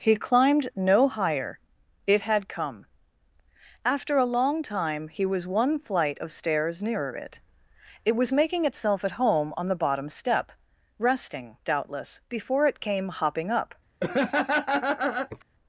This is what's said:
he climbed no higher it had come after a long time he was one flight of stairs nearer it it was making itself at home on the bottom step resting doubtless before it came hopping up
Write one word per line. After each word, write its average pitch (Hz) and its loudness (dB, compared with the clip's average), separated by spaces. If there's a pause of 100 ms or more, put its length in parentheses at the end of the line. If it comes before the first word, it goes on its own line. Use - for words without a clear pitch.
he 220 4
climbed 262 2
no 196 4
higher 156 -2 (480)
it 208 4
had 214 0
come 131 -6 (960)
after 277 0
a 254 4
long 254 0
time 156 -4
he 196 -2
was 185 -2
one 233 0
flight 165 0
of 160 -6
stairs 160 -2
nearer 190 -2
it - -12 (640)
it 226 2
was 240 2
making 320 2
itself 208 0
at 185 -2
home 156 2
on 180 -4
the 185 -2
bottom 139 0
step - 0 (460)
resting 160 0 (100)
doubtless 143 -4 (100)
before 262 0
it - 0
came 190 -2
hopping 165 -2
up - -2 (1900)